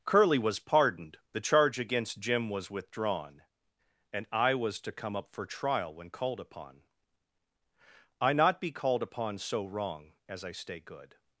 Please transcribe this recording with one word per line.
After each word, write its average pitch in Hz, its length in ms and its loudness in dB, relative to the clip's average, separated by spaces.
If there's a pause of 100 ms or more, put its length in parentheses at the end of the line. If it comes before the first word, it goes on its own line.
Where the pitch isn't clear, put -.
Curly 190 340 6
was 107 200 0
pardoned, 95 580 2 (140)
the 113 100 -6
charge 147 380 4
against 117 400 -2
Jim 117 300 0
was 98 220 -6
withdrawn, 90 720 -4 (680)
and 104 200 -6
I 120 240 4
was 113 260 -2
to 110 100 -8
come 104 240 -6
up 101 160 -6
for 104 140 -8
trial 104 480 -2
when 85 160 -14
called 127 300 -4
upon. 73 420 -16 (1400)
I 131 140 4
not 160 280 4
be 170 100 -6
called 127 320 0
upon 107 340 -6
so 104 280 -4
wrong 92 480 -6 (140)
as 92 160 -10
I 92 80 -8
stay 87 280 -10
good. 71 360 -18 (240)